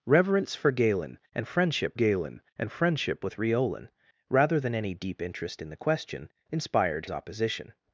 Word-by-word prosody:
Reverence 185 +8 +5
for 150 - +4
Galen 105 - +1 0.2
and 120 -1 -3
friendship 170 -8 +1
Galen 100 - +1 0.2
and - - -3
friendship 170 - +1
with 95 - -4
Riolan, 115 +4 0 0.4
rather 150 +4 +5
than 120 -3 -1
any 100 -4 -3
deep 90 +1 -7
interest 90 0 -6
in 80 - -9
the 80 - -12
question, 155 +1 -2 0.2
inspired 160 -1 +1
opposition. 110 +1 -4
120 Hz, 150 wpm, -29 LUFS, 95-155 Hz, 0.4 s, Reverence